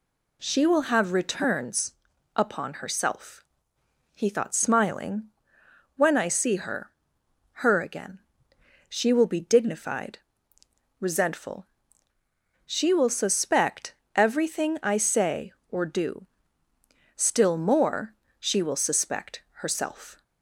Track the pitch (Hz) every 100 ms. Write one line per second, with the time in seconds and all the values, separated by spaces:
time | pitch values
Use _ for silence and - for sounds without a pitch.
0 | _ _ _ _ - 269 311 339 269 233
1 | 190 185 180 - 277 165 123 - - _
2 | _ _ _ - 208 - 131 - 117 -
3 | 156 - - - _ _ _ _ _ _
4 | _ _ 208 202 - - - 226 196 -
5 | - 202 220 _ _ _ _ _ _ -
6 | 302 277 175 - 254 196 - 107 - _
7 | _ _ _ _ _ - 247 190 165 -
8 | - 185 _ _ _ _ _ _ _ -
9 | 240 240 226 170 170 233 226 160 - 135
10 | - - _ _ _ _ _ _ _ _
11 | 185 165 175 170 - - - _ _ _
12 | _ _ _ _ _ _ - - 311 370
13 | 240 - 202 - - 294 165 - - _
14 | _ - 220 269 320 - 311 320 202 208
15 | - 233 180 147 143 _ _ 180 175 190
16 | 165 - 190 _ _ _ _ _ _ _
17 | _ - - - 190 165 165 302 170 -
18 | 214 _ _ _ - 208 160 139 - 147
19 | - - - - _ - 117 - - -
20 | - - _ _